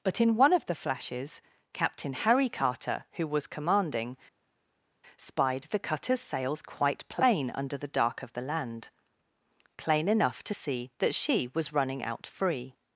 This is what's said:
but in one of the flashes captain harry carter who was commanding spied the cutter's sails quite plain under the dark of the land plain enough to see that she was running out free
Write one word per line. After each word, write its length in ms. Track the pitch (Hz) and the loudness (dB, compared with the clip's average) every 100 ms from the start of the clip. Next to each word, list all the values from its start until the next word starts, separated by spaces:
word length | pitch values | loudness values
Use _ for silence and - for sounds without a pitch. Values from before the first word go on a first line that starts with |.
but 160 | 196 - | -2 4
in 160 | 226 | 4
one 180 | 220 285 | 6 6
of 120 | 349 | 6
the 100 | - | 0
flashes 640 | 165 151 135 - 123 139 - _ _ _ | -4 -4 -4 -4 -6 -8 -12 _ _ _
captain 400 | - 170 - 147 | -2 -2 -2 -6
harry 360 | 131 214 254 269 | 0 4 4 4
carter 560 | - 135 127 - 117 - | 2 0 0 -4 -4 -6
who 140 | - 156 | -6 -2
was 200 | 147 - | -2 -4
commanding 680 | - 151 202 175 120 117 131 - _ _ _ _ _ _ _ - - | -4 2 2 2 -2 -4 -10 -18 _ _ _ _ _ _ _ -20 -16
spied 480 | - - 135 131 | -6 0 0 0
the 160 | - 202 | -4 -4
cutter's 420 | - 151 - - | -2 -4 0 -2
sails 400 | - 135 131 151 | -2 -2 -2 -4
quite 460 | - - 143 - - | -8 0 0 0 -6
plain 440 | - 254 185 127 | 2 2 4 0
under 220 | - 139 135 | -4 -4 -4
the 180 | 143 | -4
dark 280 | 135 117 - | 0 0 0
of 100 | 123 | -8
the 100 | - | -8
land 460 | 131 160 123 113 - _ _ _ _ _ _ _ _ - | -4 -4 -4 -8 -12 _ _ _ _ _ _ _ _ -8
plain 320 | - 156 165 | 0 2 4
enough 340 | 220 139 - | 4 2 0
to 120 | - | -6
see 380 | 208 - 127 120 _ | -4 -2 -4 -6 _
that 160 | 190 | 0
she 360 | - - 233 123 | 0 2 2 2
was 200 | 160 147 | -2 0
running 280 | 147 135 135 | 0 0 -2
out 240 | - 113 - | -4 -6 -10
free 480 | - 190 135 127 _ _ | -4 -2 -2 -6 _ _